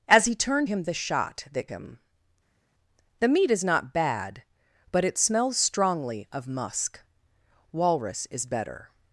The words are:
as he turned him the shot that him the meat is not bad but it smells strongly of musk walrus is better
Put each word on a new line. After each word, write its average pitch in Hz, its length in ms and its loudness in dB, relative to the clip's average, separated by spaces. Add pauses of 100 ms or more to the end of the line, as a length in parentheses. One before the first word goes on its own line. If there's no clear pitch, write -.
as 220 180 8
he 233 100 -2
turned 277 340 0
him 190 180 -2
the 165 100 -4
shot - 580 -4
that 131 180 -4
him 117 340 -12 (1200)
the 233 80 4
meat 311 240 4
is 185 120 2
not 160 300 0
bad 110 500 -2 (480)
but 180 120 2
it 185 140 -2
smells 240 400 0
strongly 147 760 0
of 131 160 -8
musk - 540 -6 (680)
walrus 160 580 0
is 123 160 -6
better 110 440 -6 (240)